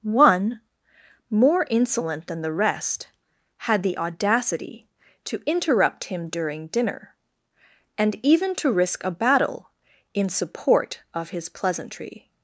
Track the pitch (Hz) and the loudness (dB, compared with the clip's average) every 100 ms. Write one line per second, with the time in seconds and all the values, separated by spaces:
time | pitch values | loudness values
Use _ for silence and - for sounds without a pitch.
0 | 214 226 285 180 208 247 _ _ _ _ | 0 6 6 6 0 -4 _ _ _ _
1 | _ _ _ 208 262 349 - 226 240 - | _ _ _ 4 4 4 0 0 0 0
2 | 165 156 170 170 160 160 208 147 - - | -4 -6 -6 -6 -4 0 0 -2 -8 -8
3 | - _ _ _ _ _ - 208 185 - | -12 _ _ _ _ _ -2 0 0 -4
4 | 170 165 202 240 240 160 - - _ _ | -6 -2 0 0 0 -6 -8 -14 _ _
5 | _ _ - 208 - 349 339 233 151 - | _ _ -10 -6 -2 -2 2 4 2 0
6 | - 180 165 170 160 151 160 233 226 - | -10 -8 -6 -4 -4 -6 -4 -2 -2 -4
7 | - _ _ _ _ _ _ _ _ - | -16 _ _ _ _ _ _ _ _ -2
8 | 214 208 254 320 381 370 285 185 180 - | 0 2 2 4 2 -2 0 2 0 -2
9 | 190 170 233 277 - - - _ _ _ | -6 -2 2 2 0 -4 -16 _ _ _
10 | _ 202 196 - 170 - - 226 - - | _ -4 -2 -2 -6 -4 4 4 4 -12
11 | _ 170 165 175 - - 185 170 - - | _ -8 -6 -8 -10 -4 -2 -2 -10 -12
12 | - - _ _ | -12 -14 _ _